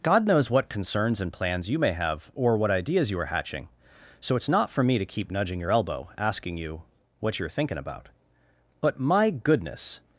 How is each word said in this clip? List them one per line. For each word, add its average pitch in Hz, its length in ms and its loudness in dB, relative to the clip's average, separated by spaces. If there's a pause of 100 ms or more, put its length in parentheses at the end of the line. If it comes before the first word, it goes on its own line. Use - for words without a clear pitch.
God 214 220 4
knows 160 240 4
what 131 180 4
concerns 107 540 -2
and 87 100 -2
plans 90 380 -2
you 139 80 0
may 143 140 2
have, 80 420 -4
or 120 240 2
what 104 140 2
ideas 104 400 0
you 90 80 -2
are 80 80 -4
hatching; 76 400 -6 (520)
so - 160 0
it's 120 140 0
not 185 220 2
for 139 120 2
me 127 140 4
to 98 80 0
keep 95 240 -6
nudging 92 300 -2
your 87 120 -2
elbow, 87 460 0
asking 101 400 -2
you 80 280 -8 (360)
what 107 180 -2
you 120 60 -2
are - 100 -6
thinking 143 220 -2
about? 71 320 -10 (720)
But, 156 180 0
my 190 320 4
goodness! 117 720 0 (180)